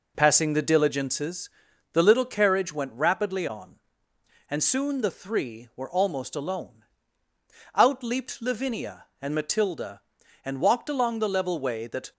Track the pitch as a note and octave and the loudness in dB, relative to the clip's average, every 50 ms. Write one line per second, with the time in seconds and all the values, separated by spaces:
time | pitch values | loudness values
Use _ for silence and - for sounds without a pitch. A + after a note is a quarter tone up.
0 | _ _ _ - D3 D3+ C#3 - D#3+ D3+ D3+ D3+ D3 - D#3+ D3+ D3 D3 B2 C#3 | _ _ _ 4 4 6 6 4 2 2 0 0 2 4 4 4 4 2 0 -2
1 | C#3 C3 - - D3 E3 F3 - - - _ _ _ _ _ _ _ _ _ E3 | -4 -4 -4 -4 -6 -6 -6 -10 -12 -14 _ _ _ _ _ _ _ _ _ 4
2 | E3+ G3 A#3 B3+ B3+ B3+ - G#3 G#3 G3 F#3+ F#3+ F#3 D#3+ D3 D3 C#3 C3 A2 A#2+ | 6 6 6 6 2 -4 0 2 2 2 2 2 -2 -4 -4 -6 -6 -6 -4 -2
3 | D3+ E3+ F#3+ F#3+ G#3 G3 F#3 F#3+ F3 C#3 A2 G#2 F2+ F#2+ - _ _ _ _ _ | 0 0 2 0 -2 -4 -2 -4 -4 -4 -6 -8 -12 -16 -20 _ _ _ _ _
4 | _ _ _ _ _ _ _ _ _ _ D3 D3+ - - - C4+ C#4 C#4+ C#4 C4+ | _ _ _ _ _ _ _ _ _ _ -2 0 2 2 2 0 -2 -2 -2 -2
5 | A3+ F#3 - - - F#3 A3+ G3+ D3 A#2+ A2 A2+ A#2+ A#2 _ - C3 - E3+ F3+ | -2 -2 -4 -6 -10 -4 -4 -4 -4 -4 -10 -14 -18 -18 _ -10 -10 -4 0 0
6 | G3 F#3+ D#3+ C3+ B2 - - D3 C#3 E3+ F#3+ F3+ B2 - - G#2+ _ _ _ _ | 0 0 0 -4 -6 -6 -6 -6 -4 -4 -6 -6 -8 -12 -18 -20 _ _ _ _
7 | _ _ _ _ _ _ _ _ _ _ _ - - - - - A3+ C4+ C4+ - | _ _ _ _ _ _ _ _ _ _ _ -20 -20 -4 4 6 6 6 6 0
8 | B3 A#3 B3 C4 B3+ - - - A3+ B3 A#3+ G3+ C4 C4 A#3 F#3+ B2 G#2 F#2 - | -4 -2 -2 -2 -4 -6 -10 -4 -2 -4 -2 -2 -2 -4 -4 -4 -6 -8 -8 -12
9 | - _ _ _ C#3 C#3+ D3+ D#3 D3+ - - - G#2+ F#3+ E3 - A2 G2 G2+ - | -20 _ _ _ -6 -2 -2 -2 -2 0 0 0 0 0 -2 -6 -8 -8 -8 -14
10 | _ _ _ _ _ _ - _ _ C3+ C3+ C3 C#3+ G3 A#3 B3 - - D4 C4 | _ _ _ _ _ _ -20 _ _ -6 -4 2 4 4 2 2 0 -4 -2 0
11 | B3 A#3 A#3 A3 G#3+ G3+ F#3+ F#3+ F3+ F3+ F3+ D3+ C3 C3 A#2 A2 A2+ A#2+ - C3 | 0 0 0 -2 -2 0 0 0 0 0 -2 0 -2 -2 -2 -2 -6 -6 -6 -8
12 | - - _ | -8 -8 _